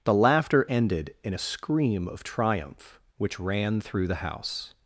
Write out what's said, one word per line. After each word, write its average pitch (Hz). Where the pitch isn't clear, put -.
The 113
laughter 139
ended 98
in 104
a 92
scream 117
of -
triumph, 101
which 101
ran 104
through 92
the 90
house. -